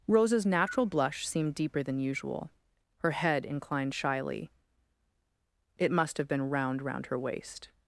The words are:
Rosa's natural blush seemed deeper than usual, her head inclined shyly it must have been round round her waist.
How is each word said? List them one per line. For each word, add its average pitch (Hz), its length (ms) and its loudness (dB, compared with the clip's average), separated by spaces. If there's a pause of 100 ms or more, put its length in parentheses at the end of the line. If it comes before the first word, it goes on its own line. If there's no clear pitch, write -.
Rosa's 220 380 6
natural 196 400 4
blush 151 420 0
seemed 156 280 0
deeper 151 280 -2
than 135 160 -2
usual, 135 500 -4 (500)
her 170 120 2
head 147 340 0
inclined 139 500 -2
shyly 139 560 -4 (1300)
it 180 160 2
must 165 240 0
have 143 100 -2
been 139 160 0
round 135 400 -2
round 127 240 -6
her 131 100 -4
waist. - 520 -8 (180)